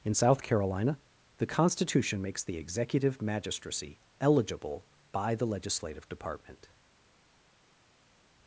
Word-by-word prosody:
In 105 0 0
South 135 +5 +6
Carolina, 110 +4 +1 0.4
the - - +1
constitution 155 - +3
makes 95 0 -3
the 95 - -6
executive 120 - 0
magistracy 105 -1 -4 0.2
eligible 140 -5 +2 0.3
by 110 +4 0
the 120 +2 0
legislative 105 -5 -3
department. - - -11
115 Hz, 100 wpm, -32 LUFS, 100-135 Hz, 0.4 s, South